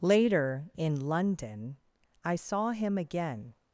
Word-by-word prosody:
Later, 180 - +5
in 155 -4 0
London, 140 - -2 0.5
I 175 +1 +1
saw 205 +6 0
him 215 -4 0
again. 160 - -4
170 Hz, 110 wpm, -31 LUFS, 135-200 Hz, 0.5 s, Later